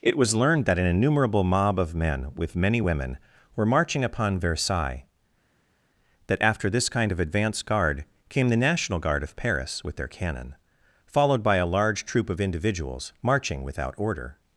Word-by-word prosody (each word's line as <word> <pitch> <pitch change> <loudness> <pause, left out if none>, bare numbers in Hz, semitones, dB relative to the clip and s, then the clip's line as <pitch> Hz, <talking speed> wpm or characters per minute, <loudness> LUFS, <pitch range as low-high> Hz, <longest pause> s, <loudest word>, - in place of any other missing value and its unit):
It - - +2
was 125 -5 +4
learned 135 +5 +3
that 90 -2 +3
an 90 - +2
innumerable 115 +2 +3
mob 95 +2 +2
of 85 -3 -1
men 75 -5 -3
with 85 +2 -6
many 100 +7 +2
women 70 - -2 0.4
were 105 - 0
marching 150 +4 +3
upon 105 -5 -1
Versailles; 80 -5 -1 1.2
that - - -1
after 110 -2 +3
this 120 +3 +1
kind 115 -4 0
of 95 - -4
advance 105 +6 0
guard 80 -9 0 0.2
came 130 -3 +2
the 115 +1 +3
National 145 - +2
Guard 75 -2 -1
of 75 - -10
Paris 65 - -3
with - - -9
their - - -6
cannon, 70 -7 -8 0.5
followed 140 -5 +3
by 105 -2 +4
a 90 -1 +2
large 100 +3 +1
troop 120 -3 -1
of - - -4
individuals 85 - -3
marching 65 - 0
without 70 0 -7
order. 60 +1 -5
95 Hz, 175 wpm, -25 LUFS, 80-115 Hz, 1.2 s, was